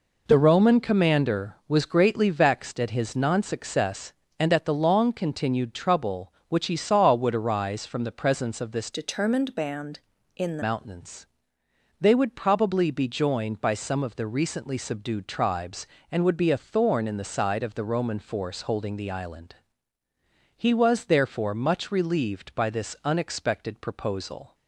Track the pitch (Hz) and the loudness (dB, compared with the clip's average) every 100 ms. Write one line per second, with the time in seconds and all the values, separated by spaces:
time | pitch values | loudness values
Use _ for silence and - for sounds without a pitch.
0 | _ _ - 147 151 175 220 240 - 208 | _ _ 4 6 8 8 8 6 4 2
1 | 165 151 127 101 101 - _ 151 - 170 | 4 4 2 0 -4 -12 _ 0 2 4
2 | 196 220 208 151 147 123 - - 120 117 | 4 4 0 4 4 4 -4 -4 -2 -2
3 | 113 127 139 185 - 147 - - 98 98 | -2 0 2 0 -2 -8 -2 0 0 -4
4 | - _ _ _ 160 165 - 147 160 196 | -16 _ _ _ 2 2 2 2 4 4
5 | 240 233 160 - 135 127 120 - - 175 | 2 0 -4 -2 0 0 -2 -4 0 0
6 | 113 92 92 _ _ 165 - 165 - 208 | 0 -6 -10 _ _ -2 -2 -6 2 4
7 | 180 120 123 113 113 107 98 107 - 123 | 6 6 2 0 0 -2 -2 -6 -6 -6
8 | 113 - 139 139 120 - 117 117 - - | -6 -2 0 0 -4 -6 -6 -6 -6 -10
9 | 151 - 214 254 262 - 147 143 147 147 | -8 -4 0 0 -2 -4 -6 -6 -10 -14
10 | _ _ _ - 180 156 113 113 110 90 | _ _ _ -6 -6 -4 -4 -4 -8 -16
11 | - - - _ _ _ _ _ _ _ | -16 -20 -20 _ _ _ _ _ _ _
12 | 190 247 262 - 196 202 214 185 170 135 | 2 4 2 -2 0 2 2 2 0 0
13 | 127 - 147 127 110 107 117 107 - 139 | -4 0 0 0 -2 -2 -2 -2 -2 -2
14 | 131 - 110 123 165 156 135 131 - 107 | -2 -6 -4 -2 -4 -6 -8 -8 -6 -8
15 | 110 107 98 - 113 90 87 - - _ | -4 -6 -6 -2 -2 -2 -6 -12 -18 _
16 | _ 170 175 170 170 139 _ 220 233 131 | _ 0 0 2 0 0 _ 0 2 0
17 | 110 104 98 - 101 104 117 117 107 120 | -2 -4 -6 -2 -2 -2 -4 -6 -4 -2
18 | 123 107 - 110 92 - - 107 104 104 | -2 -6 -6 -6 -6 -8 -4 -4 -4 -6
19 | 101 92 87 82 85 - _ _ _ _ | -6 -6 -8 -12 -18 -20 _ _ _ _
20 | _ _ _ _ _ _ 233 233 233 240 | _ _ _ _ _ _ 0 4 4 2
21 | - 151 131 - 107 107 139 180 - 196 | 2 2 2 -2 -4 -2 -2 -2 -2 -2
22 | 165 170 113 98 - - 113 110 104 - | 0 0 -2 -6 -10 -4 -2 -2 -6 -6
23 | 143 165 165 - - 104 - 110 - - | -2 -2 -2 -4 -2 -2 -6 -8 -10 -6
24 | 113 98 - - - _ | -4 -4 -8 -14 -16 _